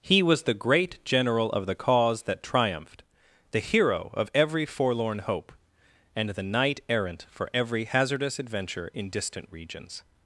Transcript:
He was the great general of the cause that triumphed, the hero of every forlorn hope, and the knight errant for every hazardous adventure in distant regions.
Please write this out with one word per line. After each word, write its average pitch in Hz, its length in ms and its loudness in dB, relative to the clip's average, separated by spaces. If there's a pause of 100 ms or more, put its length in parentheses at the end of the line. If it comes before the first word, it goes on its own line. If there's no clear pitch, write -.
He 190 200 6
was 165 200 4
the 113 120 2
great 143 500 0
general 117 460 2
of 95 160 0
the 95 80 0
cause 117 480 2
that - 180 -4
triumphed, 98 600 -2 (480)
the 110 80 0
hero 107 560 2
of 107 180 -2
every 156 320 2
forlorn 117 540 -2
hope, 95 320 -4 (640)
and 110 160 -2
the 95 120 -6
knight 123 460 0
errant 95 400 -2
for - 240 -6
every 117 320 -2
hazardous 135 540 0
adventure 101 560 -6
in 98 160 -6
distant - 400 -6
regions. - 520 -14 (220)